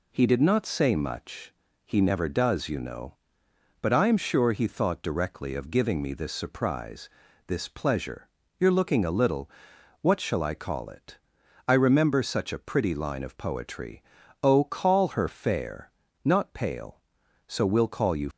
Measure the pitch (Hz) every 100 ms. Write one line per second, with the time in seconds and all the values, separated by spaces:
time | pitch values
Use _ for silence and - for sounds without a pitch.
0 | _ - 120 120 156 214 - - 143 85
1 | 69 60 - - - _ _ _ _ 104
2 | 98 95 80 123 123 87 - 71 62 60
3 | 64 _ _ _ _ _ _ _ 107 123
4 | 214 220 - - 120 107 113 - 101 82
5 | 85 78 90 - 69 67 69 120 113 80
6 | 71 67 76 - - - 104 65 55 57
7 | - _ _ _ - 87 - - 151 104
8 | 67 60 _ _ _ _ 185 180 180 131
9 | 85 92 123 71 67 - - - - _
10 | 156 196 - 98 76 76 - 69 55 50
11 | - - _ _ _ _ - 131 131 139
12 | 156 139 120 107 - 78 - 147 107 73
13 | 76 67 65 - 95 64 60 - 60 53
14 | _ _ - _ 139 135 143 - 185 190
15 | 185 - 82 - 120 87 58 50 - _
16 | _ _ 131 190 - - 101 62 55 _
17 | _ _ _ _ _ - 101 110 113 -
18 | 104 80 71